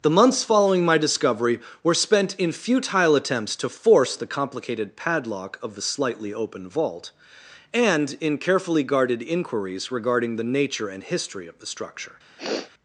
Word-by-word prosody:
The 150 - +5
months 245 +9 +6
following 200 -6 +4
my 165 -1 +5
discovery 120 -6 +1 0.2
were 170 - +4
spent 195 +3 +3
in 175 -3 +1
futile 195 - +3
attempts 120 -6 -1
to - - -4
force - - +4
the - - -8
complicated 125 -6 -6
padlock 115 - -4
of 105 - -10
the 100 - -13
slightly 110 -5 -3
open 105 -4 -8
vault, 90 - -4 0.6
and 190 - +2
in 150 -3 -1
carefully 180 -3 +1
guarded 130 -3 0
inquiries 120 - -5
regarding 120 -1 -1
the 115 - -4
nature 125 -3 -1
and 95 0 -12
history 170 - -5
of 85 - -20
the - - -13
structure. - - -10
140 Hz, 155 wpm, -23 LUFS, 115-175 Hz, 0.6 s, months